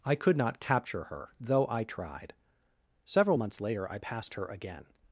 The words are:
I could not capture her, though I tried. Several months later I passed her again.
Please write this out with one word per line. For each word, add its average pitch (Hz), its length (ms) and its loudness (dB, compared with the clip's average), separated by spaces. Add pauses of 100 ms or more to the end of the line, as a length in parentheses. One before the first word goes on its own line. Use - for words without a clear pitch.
I 143 120 2
could 170 220 4
not 120 220 2
capture - 460 0
her, - 340 -12
though 135 300 4
I 113 140 -2
tried. 78 500 -8 (720)
Several 196 320 4
months 110 240 -2
later 101 300 -2
I 101 80 -6
passed 110 400 -6
her 98 100 -4
again. 95 400 -12 (260)